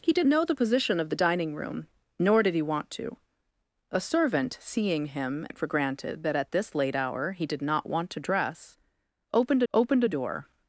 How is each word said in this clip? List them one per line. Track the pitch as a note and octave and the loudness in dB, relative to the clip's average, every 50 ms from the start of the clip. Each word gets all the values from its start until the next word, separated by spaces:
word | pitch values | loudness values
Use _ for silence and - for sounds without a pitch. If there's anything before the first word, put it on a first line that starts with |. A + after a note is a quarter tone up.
He | - - D#4+ | 2 2 2
did | F4 E4+ | 4 4
know | C4+ D4 D#4 E4+ | 4 4 4 2
the | E4 D#4 | 2 0
position | - A#3+ G#3+ A#3 C4+ - - G3 E3+ | 0 2 2 2 0 2 0 0 0
of | D#3+ D#3 | 0 -2
the | D#3 D#3 | 0 2
dining | F#3 E3+ F3 F3+ E3 D#3 D3 | 2 2 2 0 -2 -4 -4
room, | D3+ - - - D#3+ D#3+ _ _ _ _ _ _ - | -6 -8 -6 -8 -8 -10 _ _ _ _ _ _ 0
nor | F3 G3 G#3+ A3+ G#3+ | 4 4 6 6 4
did | F#3+ E3 | 4 2
he | E3 D3+ | 0 0
want | D3+ D3+ D3+ - _ | 0 -2 -4 -4 _
to. | - - B2 - - _ _ _ _ _ _ _ _ _ _ _ _ _ _ _ - | -10 -10 -8 -10 -10 _ _ _ _ _ _ _ _ _ _ _ _ _ _ _ -4
A | F#3 | -4
servant | - - - E4 E4 C4+ E3 C#3+ C3 B2+ - - | -2 0 2 2 2 2 2 0 0 -2 -6 -10
seeing | - - - A#3 G#3 G3 E3 D3+ D3 | -14 -6 -2 -2 0 0 0 0 -2
him, | D3 C#3 C#3+ C3+ B2+ C#3 D3+ E3 | -4 -4 -4 -4 -2 -4 -6 -6
it | - - | -10 -6
for | - E3 | -6 -4
granted | D#3 - D3+ C#3 C3+ C3+ - - - - D#3 | -2 0 0 0 0 -2 -4 -6 -8 -8 -4
that | D#3+ D#3 D3 | -4 -2 -2
at | D3 C#3 _ | -2 -4 _
this | - F3 A3 - - | -2 -2 -2 -2 -2
late | D3 C#3 C3+ C3+ | 0 0 0 0
hour | C3+ C3+ B2+ - B2+ C#3 D#3+ | -2 -2 -2 -4 -4 -4 -6
he | F#3+ F3 E3 | -4 -6 -4
did | C#3+ D#3 C#3 | -4 -4 -4
not | D3 D3 D3+ D3+ - - | -2 -2 -2 -2 -2 -2
want | D#3 E3 F3 - | -4 -4 -4 -4
to | - D#3 | -8 -8
dress, | C#3+ - F#3+ G3 D3 A2+ E3 - - - - _ _ _ _ _ _ _ _ _ _ _ | -4 -2 0 0 0 -2 -4 -10 -20 -20 -20 _ _ _ _ _ _ _ _ _ _ _
opened | - A#3 B3+ - C#4+ B3+ B3 - | 0 0 2 2 2 2 2 2
opened | - A3+ B3 - C#4 B3+ A#3+ | 2 2 2 4 2 2 2
a | |
door. | A3 E3+ C#3 B2+ G2 - D2+ D3 _ _ _ _ | 2 0 -2 -4 -4 -6 -8 -10 _ _ _ _